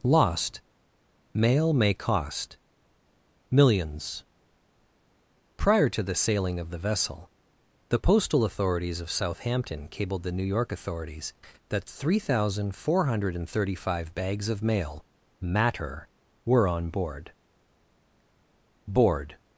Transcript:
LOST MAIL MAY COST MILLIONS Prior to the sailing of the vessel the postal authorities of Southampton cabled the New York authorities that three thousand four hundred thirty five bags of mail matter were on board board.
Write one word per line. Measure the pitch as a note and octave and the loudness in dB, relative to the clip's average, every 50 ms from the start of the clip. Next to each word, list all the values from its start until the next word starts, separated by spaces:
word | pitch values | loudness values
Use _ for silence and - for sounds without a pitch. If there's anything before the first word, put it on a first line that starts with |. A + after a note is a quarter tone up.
| - | 4
LOST | B2 D3 D#3+ B2+ F2+ F2 - - - - - _ _ _ _ _ _ _ _ _ _ _ _ _ _ _ | 4 6 6 4 4 2 -2 -4 -6 -8 -12 _ _ _ _ _ _ _ _ _ _ _ _ _ _ _
MAIL | A2 A2 A#2+ B2+ D3 D#3+ E3 D3+ | 2 2 4 4 4 2 2 4
MAY | C3 G#2+ G#2 F#2+ | 4 4 4 2
COST | - - - A2 F2+ D2 D2 - - - - - _ _ _ _ _ _ _ _ _ _ _ _ _ _ _ _ _ _ _ | 0 0 0 0 0 0 -2 -6 -8 -10 -10 -14 _ _ _ _ _ _ _ _ _ _ _ _ _ _ _ _ _ _ _
MILLIONS | B2+ C3+ C#3+ C3 G#2+ F2+ E2 D#2 D2+ D2+ - - - - - _ _ _ _ _ _ _ _ _ _ _ _ _ _ _ _ _ _ _ _ _ _ _ _ _ _ | 4 6 6 6 6 2 0 -4 -6 -8 -10 -10 -12 -12 -14 _ _ _ _ _ _ _ _ _ _ _ _ _ _ _ _ _ _ _ _ _ _ _ _ _ _
Prior | - - G3 G#3+ G#3+ D#3+ A#2+ | 0 2 4 6 6 4 2
to | - - | 2 -2
the | G2 F2+ F2+ | -2 -2 -2
sailing | - - A2+ G#2+ G2+ F#2 F#2 F2+ F2 | 0 0 2 2 2 0 -2 -2 -4
of | E2 E2 | -6 -6
the | F2 E2 | -8 -4
vessel | E2+ G#2 G#2+ G2+ - - - E2 F2 _ _ _ _ _ _ _ _ _ _ _ _ _ | -2 -2 0 0 -2 -4 -6 -12 -16 _ _ _ _ _ _ _ _ _ _ _ _ _
the | - A#2 | -2 2
postal | - F3 G3 A3+ - - - C#3 A2+ | 4 4 4 4 2 2 2 2 2
authorities | G2+ - - G2 F#2 F2+ F2 F2 F2 E2+ E2 | 0 -2 -2 0 0 0 0 -2 -4 -6 -6
of | E2+ E2 | -6 -6
Southampton | - - G#2 F2 E2+ - - A#2+ B2 B2+ B2 - - D2+ D2 | -4 -4 -2 -4 -4 -4 -4 -2 -2 -2 -2 -4 -8 -10 -10
cabled | D#2 - - G#2 F2+ F#2+ F2+ F2 | -12 -6 -6 -4 -4 -4 -4 -4
the | F2+ | -4
New | F2 F#2 F#2+ | -2 -2 -2
York | F#2+ F#2+ A2+ A#2+ - | 0 0 -2 -2 -2
authorities | G2+ - - G2 E2+ E2 D#2+ D#2+ D#2 D2+ - - _ _ - - - _ _ _ | -6 -8 -6 -6 -6 -6 -8 -8 -10 -10 -10 -10 _ _ -20 -20 -20 _ _ _
that | G#2+ G2+ - | -4 -4 -4
three | - - - C#3 D3+ G3 | -6 -12 -4 -2 0 0
thousand | G#3+ - - C3 A2 G#2 G#2 F#2+ G2+ G2+ G2+ F#2 | 0 0 0 0 2 2 0 0 -2 -4 -4 -6
four | - - D3+ E3+ F#3+ E3+ | -4 -2 0 2 2 2
hundred | C#3 A#2 G#2+ G2 F#2+ F2 F2 E2 | 2 0 0 0 0 -2 -2 -6
thirty | - - A2 G2+ G2 F#2+ - - F#2+ | -2 -2 -2 0 0 -2 -4 -2 -2
five | F2 E2+ E2 D#2+ - | -2 -2 -4 -6 -6
bags | F#2 F#2 F#2+ G2+ G#2 G#2 A2 | -4 -4 -2 -4 -4 -2 -4
of | A2+ G2+ G#2+ | -4 -2 0
mail | A2 A2 G2+ E2+ D2 D2+ D2+ - _ _ _ _ _ _ _ | 0 2 0 0 -2 -8 -12 -16 _ _ _ _ _ _ _
matter | F2+ F2 F2+ G#2 A2+ A#2+ - - D#2 C#2 C2+ C#2+ - _ _ _ _ _ _ _ _ | -4 -2 0 2 2 2 0 -2 -8 -6 -8 -10 -12 _ _ _ _ _ _ _ _
were | A#2 B2+ B2 G#2 F2+ | 2 4 4 4 4
on | E2+ E2+ F2 E2+ | 2 0 -2 -4
board | - G2 F2+ D#2 D2 E2 E2 - _ _ _ _ _ _ _ _ _ _ _ _ _ _ _ _ _ _ _ _ _ _ _ _ _ _ _ _ _ _ _ | -2 -4 -4 -4 -6 -12 -16 -18 _ _ _ _ _ _ _ _ _ _ _ _ _ _ _ _ _ _ _ _ _ _ _ _ _ _ _ _ _ _ _
board. | - G2 B2 A#2+ G2 D#2+ C#2+ D2 D2+ - _ _ _ _ | -2 2 4 4 4 4 0 -6 -10 -16 _ _ _ _